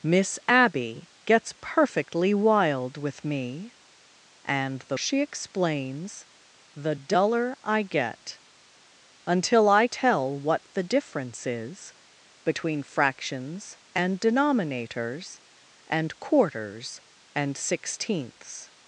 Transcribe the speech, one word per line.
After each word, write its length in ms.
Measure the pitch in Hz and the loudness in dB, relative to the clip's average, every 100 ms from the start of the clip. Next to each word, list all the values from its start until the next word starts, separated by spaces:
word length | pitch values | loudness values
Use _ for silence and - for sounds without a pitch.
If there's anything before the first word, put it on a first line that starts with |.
Miss 360 | 156 180 190 - - | 4 2 2 -4 2
Abby 640 | 247 240 143 117 120 - _ | 4 4 2 -6 -10 -16 _
gets 280 | - 226 - - | 2 2 2 -14
perfectly 720 | - - 294 - 143 165 185 | -2 2 2 2 -2 0 2
wild 640 | 208 220 214 170 135 127 143 | 4 4 4 4 0 -4 -6
with 260 | 143 - | -8 -6
me, 500 | 151 143 123 143 226 _ _ _ _ _ _ _ | -4 -4 -4 -8 -12 _ _ _ _ _ _ _
and 380 | - 139 135 131 - | -4 -2 -2 -6 -6
the 100 | |
she 260 | 131 - 277 | -6 -2 -2
explains 1040 | 294 - - 196 175 151 131 139 196 - - _ _ _ _ | -2 -6 -10 -2 0 0 -6 -8 -12 -14 -20 _ _ _ _
the 200 | 147 151 | -6 -4
duller 640 | 147 139 180 208 233 247 262 | -4 0 2 2 0 -2 -6
I 200 | 202 214 | -2 -2
get, 560 | 202 156 117 - - - _ _ _ _ _ _ _ _ | 0 -2 -2 -6 -16 -20 _ _ _ _ _ _ _ _
until 440 | - 180 - 233 208 | 0 0 4 6 8
I 180 | 202 240 | 6 4
tell 480 | - 254 180 135 139 | 2 2 2 0 -2
what 240 | 143 160 - | 0 0 -2
the 100 | - | -6
difference 640 | 180 262 - 147 127 - 135 | 0 0 0 -8 -8 -8 -6
is 460 | 117 113 185 - - _ _ _ _ | -6 -8 -12 -18 -20 _ _ _ _
between 380 | - 151 165 151 | -4 -2 -2 -4
fractions 920 | 135 - 139 - - 135 131 180 - - _ | -4 2 2 0 -8 -8 -8 -10 -14 -20 _
and 240 | 180 180 190 | -2 0 2
denominators 1200 | 226 247 294 254 160 127 117 123 117 139 - - - _ _ _ - | 2 2 2 2 0 -4 -6 -6 -6 -6 -12 -18 -20 _ _ _ -4
and 320 | 160 160 - | -2 -2 -6
quarters 840 | - 302 180 113 104 107 127 - _ _ _ | 2 4 4 0 -8 -10 -12 -16 _ _ _
and 240 | 147 139 135 | -2 -2 -2
sixteenths." 1120 | - 175 - - - 185 120 - - - - - | -4 -4 -4 -8 -4 -4 -4 -14 -20 -18 -20 -20